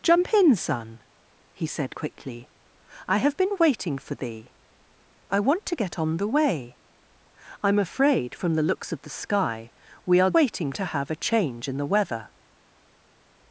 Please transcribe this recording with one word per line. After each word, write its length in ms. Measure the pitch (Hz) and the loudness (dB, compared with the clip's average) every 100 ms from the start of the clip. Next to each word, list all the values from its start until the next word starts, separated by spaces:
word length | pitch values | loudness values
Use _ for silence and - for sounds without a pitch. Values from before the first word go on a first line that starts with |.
"Jump 320 | - 339 359 | 4 4 4
in, 220 | 427 359 | 6 6
son," 480 | 208 - 123 113 110 _ _ _ _ _ | 4 0 -4 -6 -16 _ _ _ _ _
he 140 | - 156 | -8 -6
said 300 | - 135 | -4 -6
quickly, 540 | - 160 - 135 117 131 _ _ _ _ - - | -6 -10 -8 -12 -12 -16 _ _ _ _ -18 -4
"I 100 | 196 | 0
have 180 | 262 | 0
been 240 | - 381 403 | 0 -2 2
waiting 380 | 330 233 185 135 | 2 2 -4 -6
for 180 | - | -6
thee. 380 | 151 123 110 117 _ _ _ _ _ _ _ _ | -6 -6 -8 -16 _ _ _ _ _ _ _ _
I 120 | 196 | 0
want 240 | 214 359 | 2 0
to 100 | - | -2
get 240 | 339 185 - | -4 -4 -2
on 180 | 160 165 | -2 -2
the 100 | 208 | 0
way. 500 | 277 302 160 120 - _ _ _ _ _ _ - - | 2 2 -2 -8 -18 _ _ _ _ _ _ -20 -2
I'm 180 | 202 202 | 2 2
afraid 540 | 190 - 285 208 123 | 0 2 2 2 -2
from 200 | - 175 | -4 -2
the 100 | 156 | 0
looks 300 | 156 - - | 0 -2 -6
of 80 | - | -8
the 140 | 151 | -8
sky 560 | - - 202 147 113 113 _ - - | -14 -2 0 0 -4 -12 _ -20 -12
we 160 | - 180 | 2 4
are 100 | 185 | 4
waiting 380 | 330 277 - 147 | 4 2 0 -4
to 200 | - 185 | -4 -4
have 160 | 143 139 | -4 -4
a 100 | 156 | -6
change 480 | - 226 160 120 127 | 0 0 0 -4 -6
in 100 | 135 | -4
the 120 | 143 | 0
weather." 420 | 202 190 117 110 _ _ _ _ _ _ _ _ _ _ _ _ | 0 0 -6 -8 _ _ _ _ _ _ _ _ _ _ _ _